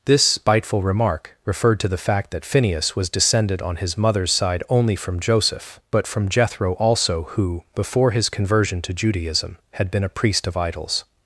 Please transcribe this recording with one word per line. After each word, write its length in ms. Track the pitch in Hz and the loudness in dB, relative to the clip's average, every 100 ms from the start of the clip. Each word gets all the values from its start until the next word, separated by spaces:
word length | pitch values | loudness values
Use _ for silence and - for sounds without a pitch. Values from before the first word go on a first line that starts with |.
This 180 | - 139 | 4 4
spiteful 580 | - - - 110 - 107 | 4 2 2 2 2 0
remark 560 | 95 101 113 78 - _ | 0 2 0 -2 -8 _
referred 340 | - 95 120 107 | -6 2 2 2
to 60 | 101 | 0
the 100 | 90 | -2
fact 340 | - 101 - | 0 -2 -2
that 120 | 85 | -10
Phinehas 520 | - 139 113 80 - | 0 2 2 0 -2
was 120 | - 90 | -4 -4
descended 540 | 95 - 117 104 92 | 0 2 2 0 -2
on 140 | 87 | -4
his 220 | 85 95 107 | -4 -4 0
mother's 340 | 110 104 90 | 2 2 0
side 320 | - 92 90 - | 0 0 -2 0
only 280 | 123 117 | 2 2
from 240 | 95 - 90 | 0 -2 -4
Joseph, 600 | 101 113 - - - - _ | 2 2 2 -4 -14 -20 _
but 160 | 110 - | -2 0
from 200 | 117 98 | -2 0
Jethro 460 | 120 117 - 95 | 2 0 0 -4
also 540 | 92 113 117 - 82 80 | 2 2 2 0 -2 -4
who, 320 | - 95 85 _ | -2 -2 -2 _
before 340 | - 101 127 127 | -6 -2 2 2
his 180 | 110 104 | 2 -2
conversion 540 | - 98 107 104 90 | -2 2 2 2 -2
to 140 | - | -6
Judaism, 640 | 87 110 95 82 78 87 90 _ | -2 -2 -2 -2 -4 -6 -14 _
had 180 | - 95 | -6 -2
been 120 | 104 | 0
a 60 | 98 | -2
priest 380 | - 113 95 - | 0 0 0 -2
of 100 | 90 | -4
idols. 460 | 85 80 78 - - _ | -4 -6 -6 -8 -8 _